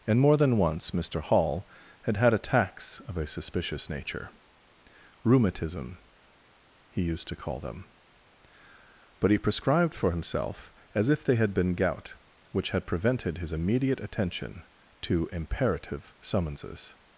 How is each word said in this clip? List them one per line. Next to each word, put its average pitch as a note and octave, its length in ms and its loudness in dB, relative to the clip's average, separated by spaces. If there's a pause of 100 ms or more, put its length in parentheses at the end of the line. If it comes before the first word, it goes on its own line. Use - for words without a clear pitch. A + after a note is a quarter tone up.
And A2 120 6
more D3 180 6
than C3+ 200 4
once E2 380 2
Mister E2+ 260 -2
Hall E2 460 2 (360)
had G#2+ 140 0
had A#2 160 6
attacks - 680 0
of E2+ 180 -8
a D2+ 80 -2
suspicious - 640 -6
nature, - 420 -8 (920)
"rheumatism" F2+ 760 2 (920)
he F#2+ 100 -2
used E2 280 -2
to E2 60 -6
call B1+ 240 -6
them, B1+ 320 -10 (1300)
but G2 120 4
he G#2 140 2
prescribed D#3 500 2
for F#2+ 160 0
himself - 600 -4 (220)
as G#2+ 160 2
if D3+ 140 2
they B2+ 140 2
had G#2+ 180 2
been F2+ 180 2
gout F2+ 440 -2 (340)
which F#2+ 180 -2
had F#2 160 -2
prevented F#2 540 -2
his E2 120 -6
immediate A#2 480 0
attention - 640 -6 (380)
to E2 300 0
imperative E2+ 920 -4
summonses. - 720 -4 (240)